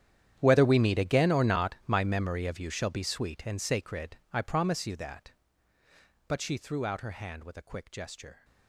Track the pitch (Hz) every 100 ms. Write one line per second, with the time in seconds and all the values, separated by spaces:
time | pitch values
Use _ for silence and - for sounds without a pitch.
0 | _ _ _ _ 131 131 131 131 110 98
1 | 95 131 165 151 123 92 90 - - 101
2 | 98 98 92 87 90 85 87 - 107 98
3 | 92 - 95 76 113 101 - 110 - 87
4 | 78 - _ 120 - 156 175 170 113 85
5 | 82 - - _ _ _ _ _ _ -
6 | _ _ _ 143 - 139 - 147 113 98
7 | 104 87 101 80 82 - - 101 - -
8 | 90 - - - _ _